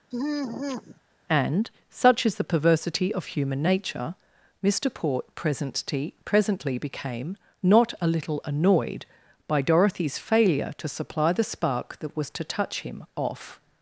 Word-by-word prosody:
And, 155 - +2 0.2
such 250 0 +5
is 225 -4 +2
the - - -4
perversity 165 +3 +2
of 185 - -4
human 140 -1 -2
nature, 180 -4 0 0.5
Mister 200 +7 +2
Port 145 - -4
presently 145 -1 -3
presently 195 -11 +1
became 135 +4 -6 0.3
not 225 +5 +7
a 170 - +1
little 155 -2 -1
annoyed 160 +5 +2 0.4
by 150 -2 +2
Dorothy's 165 0 +3
failure 215 -10 +3
to 155 - -5
supply 155 +3 0
the 225 - +2
spark 125 -10 -3
that 155 0 -8
was 150 -3 -3
to - - -6
touch - - -3
him - - -10
off. - - -6
160 Hz, 130 wpm, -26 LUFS, 145-190 Hz, 0.5 s, not